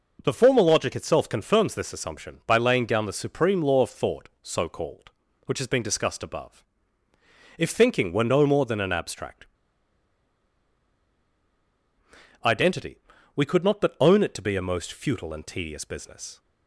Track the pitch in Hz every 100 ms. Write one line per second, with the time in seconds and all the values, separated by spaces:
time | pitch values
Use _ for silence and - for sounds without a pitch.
0 | _ - - 123 247 262 170 156 127 117
1 | - 156 - 113 - 220 127 - 90 -
2 | - 78 - 69 - 113 120 127 113 110
3 | 104 - 113 - 170 196 143 135 117 -
4 | 110 71 - _ - - 85 - 78 -
5 | - _ _ _ - 135 131 131 107 -
6 | 104 - 87 78 64 _ _ _ _ _
7 | _ _ _ _ - - 165 - 240 -
8 | 98 90 117 135 143 143 123 107 95 87
9 | - - - _ - _ _ _ _ _
10 | _ _ _ _ _ _ _ _ _ _
11 | _ _ _ _ _ _ _ _ _ _
12 | _ - - _ 117 113 170 - 76 -
13 | _ - _ - 143 175 180 208 - _
14 | 151 208 170 - 101 98 92 90 - -
15 | 151 107 82 78 - - 82 76 - 78
16 | - - - - _ _